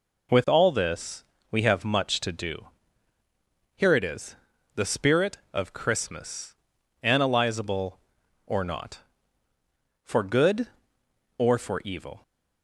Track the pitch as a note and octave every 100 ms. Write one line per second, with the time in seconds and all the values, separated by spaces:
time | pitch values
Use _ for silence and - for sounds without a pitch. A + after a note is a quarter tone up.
0 | _ _ _ B2 - D#3 F#3 B2 F2 E2+
1 | - - _ _ _ A2 A2+ F#2+ G#2+ G#2
2 | F#2+ - - E2 E2+ D2 - _ _ _
3 | _ _ _ _ _ _ _ _ F#3+ C#3
4 | F#2 C#2 - - _ _ _ - G2 -
5 | C#3+ D#3+ G3 - _ - F2+ - - A2
6 | - D#2+ - - - _ _ _ _ _
7 | A2+ C3+ C3+ A#2+ A#2+ A2 G#2 G2 F#2+ -
8 | _ _ _ _ _ G2+ F2 E2 - -
9 | _ _ _ _ _ _ _ _ _ _
10 | - A#2+ F#2+ A#2 E3 G#3+ A#3+ _ _ _
11 | _ _ _ - A#2+ A#2+ - F#2 G2+ F2
12 | C2+ - _ _ _ _